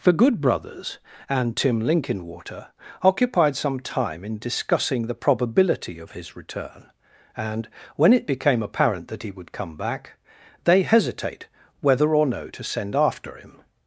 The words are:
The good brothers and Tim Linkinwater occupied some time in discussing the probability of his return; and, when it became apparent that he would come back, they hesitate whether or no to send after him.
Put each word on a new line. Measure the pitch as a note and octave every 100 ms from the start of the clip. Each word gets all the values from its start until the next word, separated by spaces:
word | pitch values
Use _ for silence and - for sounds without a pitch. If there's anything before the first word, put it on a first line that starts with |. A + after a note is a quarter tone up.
The | -
good | E3 B3+ G#3
brothers | C#3 E2+ - - - - _ - -
and | C3+ A#2+
Tim | A2 C3+ A2+
Linkinwater | A#2 E3+ - G#2 E2+ F2 - F#2 - _ - -
occupied | F#3 F#3 B3+ F#3 D3+
some | C3+ C#3+ C3
time | - - G#2 D#2+
in | G2+ G#2+
discussing | A#2+ - - D#3+ - B2+
the | A2+
probability | A#2 - B2 A#2+ A2+ F#3+ C#3+ - E2
of | E2
his | F2+ E2+
return; | - E2+ - D2+ - - _ _ _ _ -
and, | A2 A2 A2 - - -
when | E3
it | A#3+ -
became | C3 D3 A#2+
apparent | G#2 - C3+ F#2 E2+
that | A2
he | G#2+
would | F#2+ F2+
come | - F2+ D#2
back, | G#2+ C3 - _ _ _ - _
they | - F#3+
hesitate | D3 A3+ D3 - F#2 - - _ _ _
whether | C#3 B2+ D3+ D3+
or | D3
no | F#2+ D2+
to | -
send | A#2+ - G2+ C3
after | D3 - - B1+
him. | B1+ - _ _